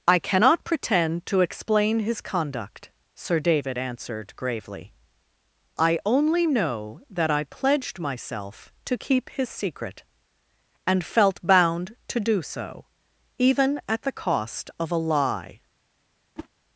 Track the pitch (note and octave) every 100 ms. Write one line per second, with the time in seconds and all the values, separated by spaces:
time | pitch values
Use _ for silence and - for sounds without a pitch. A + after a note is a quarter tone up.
0 | - F3+ - F#3+ A#3 E4+ - E4 - F#3+
1 | D#3+ E3+ - F#3+ F3+ - - G#3+ G#3+ A3+
2 | G#3 A#3 - F3+ D3+ C3 G2+ - - _
3 | _ - - E3 D#3+ D#3 C3+ B2 B2+ B2
4 | - A2 G#2 - B2+ A#2 G#2+ F#2 - _
5 | _ _ _ _ _ _ _ - D#3+ E3+
6 | G#3 C4 D4+ E4+ E4+ B3+ D#3+ A2+ G#2+ C3+
7 | C4 F3 D#3+ D3 D#3 - C4 C#4+ - -
8 | D#3 B2+ - A2 G2 - - _ - B3+
9 | - B3+ - - B3+ - F#3 - G2+ -
10 | _ _ _ _ _ _ _ _ - F#3+
11 | - - G3+ - F3 F#3 E3+ E3+ F3+ -
12 | - A#3+ G#3 G#3 - C3 F#2+ - - _
13 | _ _ _ _ B3+ C4 C4+ C#4+ - A3
14 | C4+ - - C#3 A2+ - - - D#3+ E3+
15 | D#3+ D3+ C3+ G#2 F#2 G#2+ _ _ _ _
16 | _ _ _ - - _ _